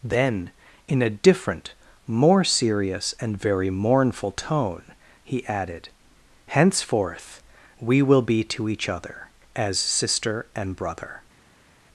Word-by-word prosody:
Then, 120 -7 -1 0.4
in 130 - +1
a 120 - +2
different, 105 - +2 0.3
more 160 +12 +5
serious, 105 - +1
and 110 -6 -5
very 95 -2 0
mournful 105 +1 +1
tone, 105 - -3 0.4
he 125 -2 -6
added, 95 -5 -6 0.6
"Henceforth - - +1 0.4
we 125 +4 +3
will 135 -2 +6
be 115 -1 0
to 110 -1 -5
each 105 - -3
other - - -9 0.3
as - - -1
sister - - 0
and 95 -4 -6
brother." - - -9
110 Hz, 115 wpm, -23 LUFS, 100-130 Hz, 0.6 s, will